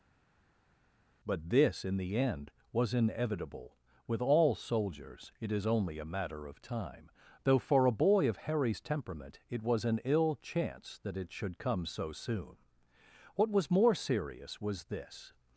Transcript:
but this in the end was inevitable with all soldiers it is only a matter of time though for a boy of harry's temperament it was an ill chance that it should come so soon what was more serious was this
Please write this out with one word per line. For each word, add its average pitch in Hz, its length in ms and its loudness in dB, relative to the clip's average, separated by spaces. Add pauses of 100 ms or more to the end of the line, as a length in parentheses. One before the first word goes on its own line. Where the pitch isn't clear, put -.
(1200)
but 85 240 -4
this 120 360 2
in 95 120 -2
the 92 200 -2
end 98 340 -2 (220)
was 120 220 0
inevitable 104 840 -2 (320)
with 113 120 -2
all 143 340 4
soldiers 76 840 -4
it 107 140 -4
is 101 120 0
only 98 340 0
a 78 60 -6
matter 78 420 -6
of - 140 -12
time 80 480 -8 (360)
though 135 140 6
for 135 260 4
a 123 80 6
boy 170 340 4
of 107 180 -2
harry's 139 360 0
temperament 82 580 -6 (100)
it 113 140 -4
was 113 220 0
an 113 180 2
ill 156 320 2
chance - 640 -6
that 92 180 -6
it 92 140 -6
should 92 280 -6
come 98 260 -2
so 82 260 -6
soon 98 460 -6 (800)
what 139 120 2
was 190 220 0
more 196 240 6
serious 71 680 -4
was 101 240 -4
this - 480 -10 (240)